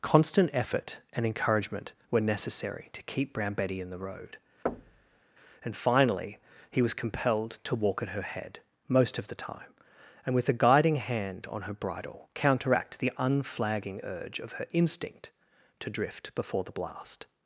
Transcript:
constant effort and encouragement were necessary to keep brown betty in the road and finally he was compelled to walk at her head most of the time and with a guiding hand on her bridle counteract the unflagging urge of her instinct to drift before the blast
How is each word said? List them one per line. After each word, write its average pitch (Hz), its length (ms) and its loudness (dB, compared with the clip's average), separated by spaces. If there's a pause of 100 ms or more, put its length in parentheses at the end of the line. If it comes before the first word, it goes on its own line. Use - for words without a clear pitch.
constant 165 500 6
effort - 460 -2 (160)
and 117 140 0
encouragement 107 640 0 (160)
were 113 120 4
necessary 107 720 0
to - 120 -10
keep - 300 -4
brown 104 200 -2
betty 95 260 -2
in 90 120 -8
the 92 80 -8
road 95 380 -10 (1300)
and 113 120 -6
finally 113 640 4 (300)
he 127 140 2
was 117 100 4
compelled 110 720 -2
to - 140 -2
walk 104 260 0
at 101 60 -6
her 95 140 -6
head - 360 -10 (300)
most 127 280 4
of 104 120 -6
the - 80 -8
time - 360 -12 (540)
and 131 80 0
with 123 140 4
a 127 60 2
guiding 143 420 6
hand 101 520 -4
on 104 140 -6
her 101 100 -8
bridle - 600 -8
counteract 131 680 0
the 127 180 -2
unflagging 110 840 -2
urge 95 380 -8
of - 140 -10
her - 180 -6
instinct - 580 0 (500)
to - 100 -6
drift 104 440 -6
before - 300 -4
the - 80 -12
blast - 540 -10 (200)